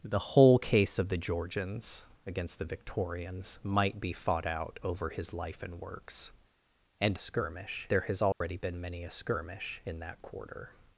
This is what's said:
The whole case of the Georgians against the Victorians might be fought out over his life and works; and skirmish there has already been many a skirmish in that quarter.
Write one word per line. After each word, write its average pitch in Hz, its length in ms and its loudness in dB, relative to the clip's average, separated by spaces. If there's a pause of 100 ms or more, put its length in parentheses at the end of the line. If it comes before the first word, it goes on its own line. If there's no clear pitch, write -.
The 104 160 0
whole 131 380 10
case 104 400 4
of 92 120 0
the 92 80 0
Georgians 90 880 -4 (200)
against 90 320 -4
the 95 80 -4
Victorians 90 960 -6
might 98 400 0
be 90 120 -2
fought 85 340 0
out 80 340 -4
over 85 280 -4
his - 220 -6
life 85 300 -8
and 87 180 -10
works; - 520 -8 (680)
and 98 200 2
skirmish - 720 -6
there 98 140 2
has 98 200 -2
already 90 340 0
been 87 240 -6
many 87 240 -8
a 85 60 -10
skirmish 95 760 -6
in 82 140 -6
that 82 220 -12
quarter. - 520 -12 (240)